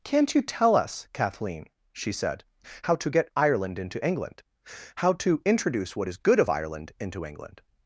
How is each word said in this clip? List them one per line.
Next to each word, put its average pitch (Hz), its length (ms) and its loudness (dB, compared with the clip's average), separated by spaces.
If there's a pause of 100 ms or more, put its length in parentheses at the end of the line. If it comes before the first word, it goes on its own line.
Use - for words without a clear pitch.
"Can't 285 300 2
you 285 80 6
tell 226 340 2
us, - 380 0
Kathleen," 95 540 -4 (260)
she - 180 -4
said, 85 320 -4 (400)
"how 175 120 2
to 160 140 -4
get 156 260 0
Ireland 104 420 2
into 92 280 -6
England 151 360 -4 (540)
how 180 180 2
to 175 320 2
introduce 147 500 0
what 95 140 -4
is 90 100 -8
good 233 220 4
of 110 120 2
Ireland 78 500 -4
into 92 260 -8
England? - 360 -14 (240)